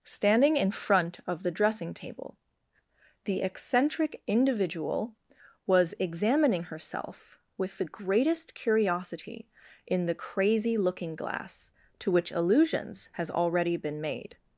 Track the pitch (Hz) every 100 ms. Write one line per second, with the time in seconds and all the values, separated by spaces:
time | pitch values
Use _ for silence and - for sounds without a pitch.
0 | - - 202 226 285 302 196 - - 196
1 | 170 - - 180 185 170 208 220 165 170
2 | - - - _ _ _ _ _ _ _
3 | _ _ - 185 185 - - 247 294 -
4 | 311 - - 214 269 226 180 - 147 -
5 | 233 _ _ - - _ - 185 175 -
6 | 185 165 208 285 294 180 170 160 - -
7 | - - - - _ - 190 - 170 -
8 | 185 202 277 330 - - - 220 202 175
9 | 185 165 - - - _ - - - 180
10 | 170 165 - - 196 220 226 226 185 180
11 | 165 156 - - - - - _ _ _
12 | - 175 - 160 170 247 320 - - -
13 | - - 165 - 170 175 170 170 151 151
14 | 151 123 - - _